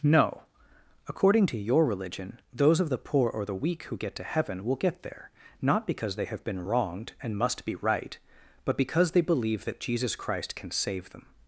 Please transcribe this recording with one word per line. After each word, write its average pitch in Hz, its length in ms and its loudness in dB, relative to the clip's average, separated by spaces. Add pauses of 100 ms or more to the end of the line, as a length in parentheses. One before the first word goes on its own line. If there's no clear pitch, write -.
No. 147 400 4 (640)
According 202 400 4
to 120 100 -2
your 120 280 2
religion, 98 540 -4 (140)
those 143 260 4
of 170 100 0
the 131 80 0
poor 131 320 2
or 104 160 -2
the 98 100 -2
weak 156 280 -2
who - 140 -6
get 101 180 -6
to - 80 -10
Heaven - 400 -4
will 120 120 0
get - 280 -2
there, - 280 -12 (300)
not 165 240 2
because 101 300 -2
they 101 100 -2
have - 180 -8
been 95 220 -4
wronged 101 500 -2 (100)
and 110 140 -4
must 117 280 -2
be 107 100 -2
right, - 440 -2 (460)
but 139 120 0
because 160 360 2
they 180 80 6
believe 113 440 0
that - 160 -6
Jesus 120 340 -2
Christ - 400 -4
can 87 160 -10
save - 400 -4
them. - 160 -16 (200)